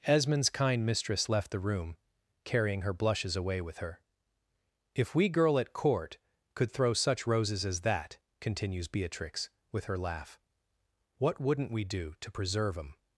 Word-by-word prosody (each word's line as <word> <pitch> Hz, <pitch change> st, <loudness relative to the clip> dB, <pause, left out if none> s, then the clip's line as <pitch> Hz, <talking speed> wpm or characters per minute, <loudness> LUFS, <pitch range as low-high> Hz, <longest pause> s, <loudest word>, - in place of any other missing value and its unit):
Esmond's 145 Hz, -2 st, +6 dB
kind 130 Hz, -5 st, +2 dB
mistress 110 Hz, -3 st, +1 dB
left 105 Hz, -5 st, +1 dB
the 105 Hz, -, -2 dB
room, 95 Hz, -5 st, -3 dB, 0.5 s
carrying 105 Hz, -5 st, +1 dB
her 100 Hz, 0 st, -2 dB
blushes 95 Hz, -1 st, +1 dB
away 95 Hz, 0 st, -1 dB
with 85 Hz, -2 st, -9 dB
her. 85 Hz, 0 st, -8 dB, 0.9 s
"If -, -, 0 dB
we 180 Hz, +7 st, +6 dB
girl 165 Hz, -5 st, +5 dB
at 120 Hz, -, -2 dB
Court -, -, +1 dB, 0.4 s
could 125 Hz, -4 st, +1 dB
throw 125 Hz, -2 st, +3 dB
such 130 Hz, +2 st, +2 dB
roses 105 Hz, -4 st, +2 dB
as 90 Hz, -3 st, -1 dB
that," -, -, -1 dB, 0.2 s
continues 95 Hz, -5 st, -3 dB
Beatrix, 95 Hz, -3 st, -4 dB, 0.2 s
with -, -, -3 dB
her 95 Hz, -2 st, -3 dB
laugh, 85 Hz, -4 st, -6 dB, 0.8 s
"what 150 Hz, +3 st, +1 dB
wouldn't 140 Hz, -2 st, 0 dB
we 110 Hz, -2 st, -1 dB
do 90 Hz, -5 st, -6 dB
to 115 Hz, -, -9 dB
preserve 100 Hz, -2 st, -1 dB
'em? 75 Hz, -2 st, -11 dB
105 Hz, 160 wpm, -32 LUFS, 90-125 Hz, 0.9 s, Esmond's